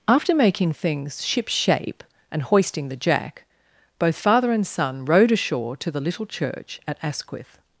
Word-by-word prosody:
After 290 - +4
making 190 - +3
things 145 -3 -4
ship - - -1
shape - - 0 0.3
and 155 - -3
hoisting 165 -4 +1
the 130 - -7
jack, 125 - -1 0.5
both 165 -1 +2
father 240 +3 +3
and 220 -3 +1
son 135 -7 -4
rowed 190 - +6
ashore 125 - -1
to 170 - -5
the 145 -2 -5
little 175 +9 -4
church 230 - -7
at - - -5
Asquith. - - -8
175 Hz, 160 wpm, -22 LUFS, 145-220 Hz, 0.5 s, rowed